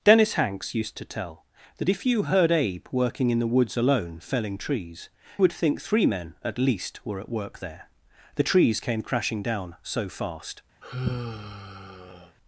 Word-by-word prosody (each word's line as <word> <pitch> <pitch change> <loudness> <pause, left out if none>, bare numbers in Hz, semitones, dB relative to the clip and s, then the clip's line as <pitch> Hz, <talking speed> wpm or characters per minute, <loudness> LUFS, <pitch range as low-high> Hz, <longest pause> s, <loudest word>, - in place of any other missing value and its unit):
Dennis 220 +1 +9
Hanks 95 -4 -1
used 110 -2 -3
to - - -8
tell - - -8 0.3
that - - -1
if 195 +3 0
you 240 -5 +3
heard 185 -4 +4
Abe 110 - +1
working 125 0 +1
in 120 -1 +2
the 120 - +1
woods 125 0 +2
alone, 120 -10 +1
felling 105 +1 -3
trees, 95 - -5 0.3
would 185 -3 +5
think 160 -4 0
three 215 +1 +3
men, 85 -5 -1
at - - -4
least, 125 -7 0
were 100 -4 -5
at 105 - -12
work 110 -4 -5
there - - -11 0.5
the - - +5
trees 115 - +5
came 115 -4 -2
crashing 115 -4 -1
down 95 -7 -4
so - - -3
fast. - - -8
120 Hz, 165 wpm, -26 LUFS, 100-155 Hz, 0.5 s, Dennis